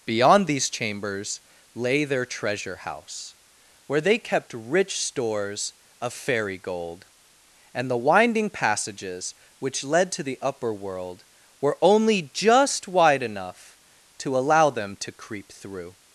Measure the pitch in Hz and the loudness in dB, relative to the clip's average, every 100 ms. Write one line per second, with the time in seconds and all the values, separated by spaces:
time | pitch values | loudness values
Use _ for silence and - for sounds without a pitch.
0 | - 113 131 202 180 139 - - 113 101 | 0 4 6 6 4 -2 -4 -4 -6 -4
1 | 104 98 104 - _ _ _ 113 123 143 | -6 -6 -8 -12 _ _ _ -6 0 0
2 | 147 135 123 - 110 104 98 90 - 73 | 0 -2 -4 -4 -4 -4 -8 -10 -10 -12
3 | - - - _ _ _ _ _ - 143 | -14 -16 -16 _ _ _ _ _ -4 -2
4 | 165 226 - 180 - 120 110 170 190 - | 2 0 0 -4 -4 -14 -2 0 0 -4
5 | - - 117 104 101 104 - _ _ _ | -4 -4 -2 -2 -4 -6 -10 _ _ _
6 | 120 - - 117 104 95 - 90 85 87 | -10 -6 -2 -2 -2 -6 -8 -8 -8 -12
7 | - _ _ _ _ _ _ - 127 123 | -18 _ _ _ _ _ _ -8 -4 0
8 | 131 185 233 220 214 - 117 104 - 101 | 6 6 6 2 -2 -2 -2 0 -4 -10
9 | 98 90 - - _ _ 135 - 139 165 | -10 -10 -12 -14 _ _ -6 -6 0 0
10 | 190 - 143 131 135 135 120 104 98 92 | 0 -4 -8 -4 -6 -4 -6 -6 -8 -8
11 | 90 92 _ _ _ _ 143 - 175 214 | -10 -12 _ _ _ _ -2 4 6 6
12 | 220 208 143 - 196 240 277 - - 180 | 4 2 -2 0 4 6 4 -2 0 4
13 | 165 139 120 104 92 - - _ _ _ | 6 4 -2 -6 -10 -12 -20 _ _ _
14 | _ - 147 131 135 156 151 117 101 98 | _ -10 -2 -2 4 4 4 2 -6 -8
15 | - - - 104 - - 98 95 87 95 | -12 -12 -12 -12 -12 -18 -12 -12 -12 -18
16 | _ | _